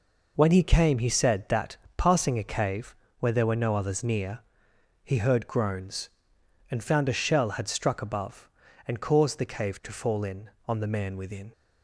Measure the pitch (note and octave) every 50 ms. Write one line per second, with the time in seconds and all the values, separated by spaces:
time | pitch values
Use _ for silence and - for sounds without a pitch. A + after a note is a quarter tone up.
0 | _ _ _ _ _ _ _ - D3+ D#3+ E3+ F#3 E3 - - E3 E3 D#3+ C#3 A#2
1 | A#2 A#2+ - - - B2+ G#2+ F#2+ G#2 _ A#2 G#2+ - - - _ _ - _ -
2 | - F3 F3+ E3 - D3+ B2 A2+ G2+ - - - G#2+ G2 G2 G#2 B2 - - _
3 | _ _ _ _ - A#2+ A2+ A#2+ A2+ A2+ A2 A#2 A#2 A2+ G#2+ G#2 F#2+ G2 F#2 -
4 | - A#2 A#2 G#2 F#2+ F#2+ G#2 - _ _ _ _ _ _ _ _ _ _ _ _
5 | _ - C#3 A#2 F#2+ C3+ B2+ A#2+ - - - B2+ A2 G2+ F#2+ F#2 F#2 F#2+ - -
6 | - - _ _ _ _ _ _ _ _ _ _ _ _ C3+ A#2 - - D#3 D3
7 | C#3+ C3 A#2+ - - - D#3+ D3 A#2+ G#2+ - - A2 - - - - D3 A#2+ -
8 | A2 G#2 - G2+ F#2+ - - - - _ _ _ _ - _ - _ - A#2+ A2+
9 | - - D3+ D3+ D3+ C3+ - - B2+ - - - A2 G2 F#2+ - - - G#2+ -
10 | - B2 G#2+ G#2 G#2 G2 F#2+ F#2+ G#2+ - _ _ _ - A2+ A2 G#2+ G#2+ G#2+ G#2
11 | G2+ G2 F#2+ F#2+ F#2+ F#2+ G#2 G2 G2 A2 - _ _ _ _ _